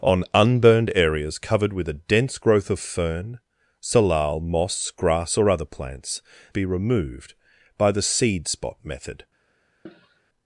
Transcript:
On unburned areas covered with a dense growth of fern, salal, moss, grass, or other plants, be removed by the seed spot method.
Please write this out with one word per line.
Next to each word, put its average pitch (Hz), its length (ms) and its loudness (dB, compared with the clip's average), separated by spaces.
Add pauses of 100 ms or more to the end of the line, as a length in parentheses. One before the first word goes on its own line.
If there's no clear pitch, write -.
On 92 220 2 (100)
unburned 113 600 4
areas 78 420 0
covered 107 360 -2
with 90 140 -4
a 78 60 -6
dense 110 460 -2
growth 107 320 2
of 95 80 -2
fern, 90 600 -6 (400)
salal, 80 600 2
moss, 85 500 -2
grass, 82 480 -2
or 107 100 4
other 85 180 0
plants, - 580 -12 (300)
be 98 120 -2
removed 92 680 -4 (440)
by 104 140 4
the 101 120 -2
seed 95 440 -2
spot - 340 -8
method. - 440 -12 (1200)